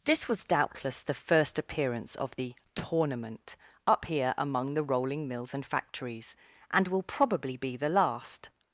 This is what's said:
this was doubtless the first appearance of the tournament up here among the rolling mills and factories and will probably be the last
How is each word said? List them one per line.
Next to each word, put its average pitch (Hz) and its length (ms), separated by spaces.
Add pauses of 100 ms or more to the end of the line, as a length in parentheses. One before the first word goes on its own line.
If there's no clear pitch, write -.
this 320 220
was 226 160
doubtless - 600
the 147 100
first - 460
appearance 127 560
of - 200
the 123 200 (180)
tournament 123 840 (280)
up - 200
here 135 320
among 139 360
the 151 100
rolling 139 440
mills 123 260
and 139 120
factories - 720 (320)
and 185 180
will 190 140
probably 160 560
be 127 180
the 143 140
last 156 580 (260)